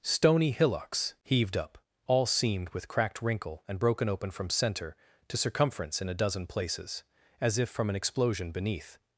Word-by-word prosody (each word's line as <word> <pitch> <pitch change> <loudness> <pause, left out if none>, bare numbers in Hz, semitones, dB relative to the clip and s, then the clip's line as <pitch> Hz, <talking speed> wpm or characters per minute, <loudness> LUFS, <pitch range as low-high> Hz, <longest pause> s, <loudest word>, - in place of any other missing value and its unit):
Stony 160 -1 +5
hillocks 115 - +1
heaved 120 -7 +2
up, - - -4 0.3
all 130 0 +5
seamed 100 -4 +2
with 90 +2 -8
cracked 110 -4 -1
wrinkle 110 -9 -4
and 100 -2 -6
broken 120 0 +2
open 100 0 -3
from 95 0 -7
center 110 +1 0 0.3
to - - -4
circumference 105 - +1
in 95 - -4
a 90 - -3
dozen 95 -1 -1
places, 85 - -4 0.4
as 120 0 +2
if 125 - +1
from 115 -3 -2
an 100 - -1
explosion 100 -3 0
beneath. 95 +1 -5
105 Hz, 170 wpm, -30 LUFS, 95-120 Hz, 0.4 s, Stony